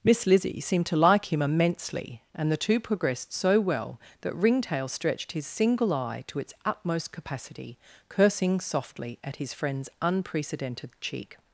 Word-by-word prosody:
Miss 235 +1 +5
Lizzie 190 0 +4
seemed 175 -3 0
to - - -1
like 180 +5 +6
him 155 -3 +2
immensely, 155 -6 0
and 155 -4 -1
the 155 - +2
two 215 +8 +2
progressed 180 - -2
so 195 +3 +4
well 170 - -3 0.2
that - - -4
Ringtail 220 - +2
stretched 160 +7 -3
his 155 -3 -5
single 230 - +2
eye 125 -5 -4
to 145 - -6
its - - -9
utmost 170 -6 -2
capacity, 135 -6 -10 0.3
cursing 195 -2 +3
softly 120 -7 -5
at 140 +1 -8
his 140 -4 -6
friend's 135 -2 -4
unprecedented 155 -7 -3
cheek. - - -7
170 Hz, 155 wpm, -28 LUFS, 140-195 Hz, 0.3 s, like